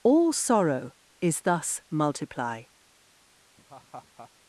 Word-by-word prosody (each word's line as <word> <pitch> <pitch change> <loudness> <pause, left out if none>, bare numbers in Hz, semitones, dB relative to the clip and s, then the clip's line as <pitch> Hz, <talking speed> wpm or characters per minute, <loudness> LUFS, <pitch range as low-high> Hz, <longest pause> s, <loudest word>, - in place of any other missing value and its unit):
All 320 +8 +6
sorrow 155 - +2 0.3
is 170 -4 0
thus 175 -4 0
multiply. 140 -6 -4
155 Hz, 65 wpm, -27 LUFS, 130-210 Hz, 0.3 s, All